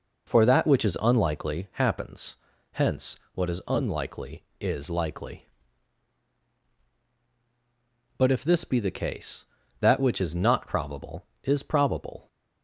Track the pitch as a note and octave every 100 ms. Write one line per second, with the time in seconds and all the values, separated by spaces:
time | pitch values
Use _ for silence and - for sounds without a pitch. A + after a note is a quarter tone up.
0 | _ _ - A#2 A2 C#3+ D#3 C3+ G#2 E2+
1 | A#2 B2 E2 D2+ D#2 D2+ G2 - B2+ -
2 | - G1+ - - _ _ _ - C#3 D2
3 | - - _ - F2 F2 - C#3 B2+ D#2
4 | C2+ - C2+ - _ _ F#2+ D2+ D2+ E2+
5 | D#2+ - C2+ - _ _ _ _ _ _
6 | _ _ _ _ _ _ _ _ _ _
7 | _ _ _ _ _ _ _ _ _ _
8 | _ _ C3 C3 D3 F3 - B2 G2 -
9 | D#2+ - - - - _ _ _ G#2+ B2
10 | C3+ - F2 E2 G#2 B2+ - F2 C#2+ C#2+
11 | - E2+ _ _ - C#3+ - D3 C3+ F2+
12 | - - _ _ _ _